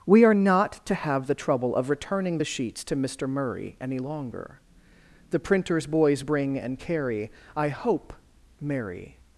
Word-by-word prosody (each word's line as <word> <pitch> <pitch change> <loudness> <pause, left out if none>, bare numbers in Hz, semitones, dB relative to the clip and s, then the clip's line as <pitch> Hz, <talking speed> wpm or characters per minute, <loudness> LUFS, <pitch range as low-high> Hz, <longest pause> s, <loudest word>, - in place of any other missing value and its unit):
We 210 +6 +10
are 220 -1 +10
not 195 0 +4
to 200 - +1
have 135 -6 -2
the 145 - +1
trouble 125 -5 0
of 130 - 0
returning 180 +3 -1
the 155 - 0
sheets 125 -7 -5
to 160 - -3
Mister 135 0 -3
Murray 135 -4 -4
any 130 0 -4
longer; 135 -2 -9 0.7
the - - +1
printer's 175 -5 +1
boys 150 -3 +3
bring 140 -1 -1
and 130 +1 -6
carry. 125 -9 -3 0.3
I 150 0 +1
hope 135 -4 -2 0.5
Mary 130 -11 -6
145 Hz, 160 wpm, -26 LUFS, 130-165 Hz, 0.7 s, We